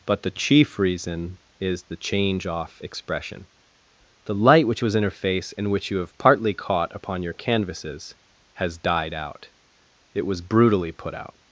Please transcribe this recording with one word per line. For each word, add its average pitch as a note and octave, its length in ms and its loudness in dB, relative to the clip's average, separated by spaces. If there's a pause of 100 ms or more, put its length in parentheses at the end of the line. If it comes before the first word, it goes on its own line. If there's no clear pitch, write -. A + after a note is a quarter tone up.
But G2+ 180 -2
the F#2 80 -2
chief - 480 4
reason F2+ 580 -2 (220)
is F#2 240 -4
the E2+ 120 -10
change G2 500 -2
off E2 360 -8
expression. - 680 -10 (800)
The G#2 100 -4
light B2+ 320 6
which A#2 140 -2
was A2 140 0
in G#2+ 80 4
her G2+ 60 0
face F#2 480 -2
and G2+ 140 -2
which G2 180 -2
you G2 80 -2
have F2 200 -6
partly A2+ 360 4
caught E2+ 400 -2
upon F#2 300 -6
your E2+ 100 -4
canvases, F2+ 800 -4 (400)
has E2+ 240 -4
died E2 360 -2
out; D2+ 360 -10 (640)
it F2 120 -2
was F2+ 160 -2
brutally G2+ 500 4
put D#2+ 220 -10
out. - 220 -14 (160)